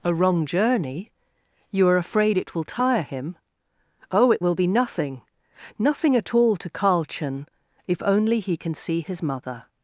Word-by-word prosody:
A 175 -1 +1
wrong 175 -2 +2
journey? 185 - -1 0.6
You 195 -2 +3
are 180 0 +5
afraid 210 +4 +1
it 185 - -3
will 165 - -1
tire 250 - 0
him? 140 +4 -8 0.8
Oh, 235 +6 +5
it 180 - +2
will 175 -1 +1
be 180 -1 +1
nothing, 180 - -1 0.6
nothing 285 +2 +2
at 235 +1 -2
all 235 -3 +5
to 175 - -9
Karlchen 155 -7 -1 0.4
if 180 -2 -2
only 215 +3 +2
he 180 -4 -3
can 160 0 -5
see 165 +2 -3
his 175 +1 -8
mother. 130 -5 -6
180 Hz, 165 wpm, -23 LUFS, 160-215 Hz, 0.8 s, are